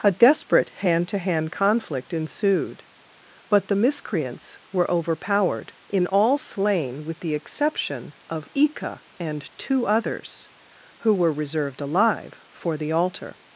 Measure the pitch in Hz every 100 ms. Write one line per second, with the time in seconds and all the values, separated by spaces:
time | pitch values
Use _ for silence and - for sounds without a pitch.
0 | 208 180 240 311 - 160 - - 190 170
1 | 175 196 175 165 156 - 202 226 - 135
2 | - 165 160 - 202 185 113 - - _
3 | - - - - - 202 - 196 240 285
4 | - 175 127 156 - - - 185 170 170
5 | 165 160 - 202 185 113 - - - 196
6 | 175 196 220 277 - - 202 190 131 135
7 | 151 165 170 151 - - 302 302 - 131
8 | 135 - - 160 151 277 294 - 143 -
9 | - - 165 151 - - - 262 226 220
10 | 160 127 - - - - - - - -
11 | 226 196 170 147 147 156 143 139 143 170
12 | 220 151 - - - - 175 151 151 160
13 | 180 180 117 - -